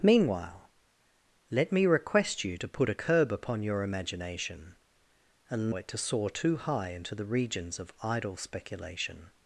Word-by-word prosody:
Meanwhile, 195 - +5 0.8
let - - +3
me 190 0 +6
request 185 +4 +4
you 95 -3 -4
to - - -6
put - - +1
a - - 0
curb 160 -9 +4
upon 110 +1 -3
your 100 -1 0
imagination, 90 -2 -5 0.7
and 115 -1 -1
it - - -8
to 115 - -7
soar 105 -1 0
too 165 - +2
high 125 - -2
into 90 +3 -8
the 105 - -5
regions 100 -6 -2
of 90 -2 -11
idle 110 -4 -2
speculation." - - -7
105 Hz, 150 wpm, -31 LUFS, 95-145 Hz, 0.8 s, me